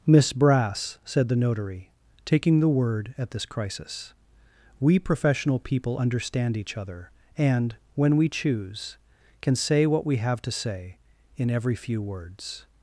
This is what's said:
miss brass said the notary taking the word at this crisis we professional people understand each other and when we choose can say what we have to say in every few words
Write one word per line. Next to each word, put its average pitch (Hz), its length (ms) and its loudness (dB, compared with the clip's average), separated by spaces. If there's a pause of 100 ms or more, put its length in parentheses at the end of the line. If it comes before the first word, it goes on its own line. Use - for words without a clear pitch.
miss 151 280 8
brass 131 720 2
said 127 240 0
the 123 60 0
notary 104 560 -2 (340)
taking 156 340 4
the 156 80 4
word 117 520 0
at 127 120 -6
this - 140 -8
crisis - 680 -10 (680)
we 160 180 4
professional 143 640 0
people 123 400 -4
understand 120 600 -2
each 104 200 -8
other 90 340 -12 (260)
and 123 380 2 (200)
when 147 220 4
we 156 120 4
choose 107 680 -4 (440)
can 131 160 2
say 151 300 2
what 156 200 0
we 139 100 0
have 117 260 -2
to 117 100 -6
say 92 440 -10 (400)
in 120 140 0
every 120 240 0
few 113 260 -4
words 95 640 -12 (180)